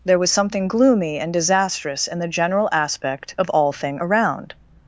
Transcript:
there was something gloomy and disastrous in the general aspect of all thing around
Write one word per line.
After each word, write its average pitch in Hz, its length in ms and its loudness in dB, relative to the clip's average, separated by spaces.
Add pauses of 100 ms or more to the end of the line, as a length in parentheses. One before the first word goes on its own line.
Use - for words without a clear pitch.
there 185 140 4
was 180 140 2
something 202 360 0
gloomy 202 540 4
and 170 140 -4
disastrous 175 720 0
in 175 120 -6
the 170 80 -4
general 180 440 0
aspect 143 680 -4
of - 120 -2
all 147 260 2
thing 143 280 -6
around 175 540 0 (340)